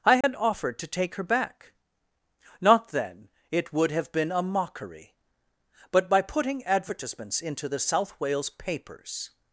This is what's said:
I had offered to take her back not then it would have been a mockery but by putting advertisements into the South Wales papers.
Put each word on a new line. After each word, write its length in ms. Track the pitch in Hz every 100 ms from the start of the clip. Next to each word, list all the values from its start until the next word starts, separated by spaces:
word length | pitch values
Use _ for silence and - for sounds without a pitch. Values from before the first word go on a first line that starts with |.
I 120 | -
had 200 | 254 269
offered 440 | 247 226 208 135 117
to 80 | 160
take 280 | - 180
her 80 | -
back 500 | 180 247 - _ - _ _ _ _ _ _ _ - -
not 300 | 190 226 -
then 400 | 143 101 90 107 _ _
it 220 | 170 165
would 180 | 147 160
have 220 | 156 147
been 180 | 160 156
a 120 | 180
mockery 720 | 185 196 175 - 98 80 78 _ _ _ _ _ _ _ -
but 180 | 185 180
by 120 | 196
putting 420 | 190 302 262 277
advertisements 760 | 185 190 180 175 123 - 104 -
into 280 | 165 143 143
the 100 | 139
South 400 | - 170 202 -
Wales 280 | 143 143 143
papers. 800 | - - 160 - 80 - - - _ _